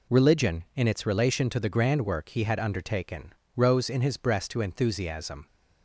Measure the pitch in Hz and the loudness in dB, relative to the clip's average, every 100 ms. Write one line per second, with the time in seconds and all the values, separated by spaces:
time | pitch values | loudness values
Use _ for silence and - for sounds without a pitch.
0 | _ 127 135 - 113 82 - - 117 104 | _ 6 6 6 2 -2 -8 0 0 0
1 | 117 101 127 - 127 123 104 113 120 147 | 0 2 2 0 -2 -2 -2 0 2 0
2 | 101 82 - 117 110 110 110 92 - 101 | -2 -4 -4 -4 -2 -2 -2 -4 -4 -6
3 | - 82 73 _ _ - 123 127 120 131 | -6 -12 -14 _ _ 2 4 4 0 -2
4 | 135 117 123 101 - 120 101 - 120 104 | -2 -2 -2 -2 -2 -4 -6 0 -2 0
5 | 85 80 - 71 - _ _ _ | -6 -8 -10 -14 -18 _ _ _